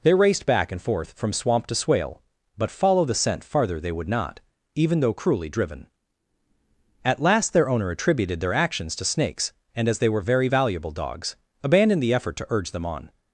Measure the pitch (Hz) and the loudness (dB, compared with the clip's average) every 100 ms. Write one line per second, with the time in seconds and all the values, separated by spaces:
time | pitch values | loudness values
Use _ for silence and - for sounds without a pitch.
0 | 156 185 202 196 - 113 90 92 - 95 | 6 6 4 4 2 2 0 -4 -2 -2
1 | 82 - 110 - 120 120 - - - 120 | -4 -4 -4 -2 0 0 -2 -4 0 0
2 | 69 - _ _ _ - 110 - 190 185 | 0 -10 _ _ _ -6 -6 0 2 4
3 | 147 110 120 87 - 151 110 82 85 82 | 2 0 -2 -2 -2 -2 0 -2 -4 -4
4 | 82 117 85 - _ _ _ 147 156 165 | -2 -4 -4 -10 _ _ _ -2 0 2
5 | 127 104 190 117 80 110 87 73 - _ | 0 0 -2 -2 -2 -4 -4 -6 -16 _
6 | _ _ _ _ _ _ _ _ _ _ | _ _ _ _ _ _ _ _ _ _
7 | 123 131 156 214 - 180 131 123 95 85 | -2 0 2 2 2 2 2 0 0 -2
8 | - 143 90 85 90 113 165 - 80 - | 0 0 0 -2 -2 0 -2 -4 -8 -6
9 | 92 - 117 - - _ _ - 117 110 | -4 -2 -2 -4 -8 _ _ -2 -2 2
10 | 117 107 95 127 131 131 131 87 80 78 | 0 0 0 0 2 2 0 -2 -6 -6
11 | 69 62 - - _ _ 139 180 214 185 | -8 -8 -12 -12 _ _ 2 4 4 2
12 | 120 - - - - 113 87 87 85 76 | 2 0 -2 -8 -4 -4 -2 -6 -6 -8
13 | 78 _ _ | -12 _ _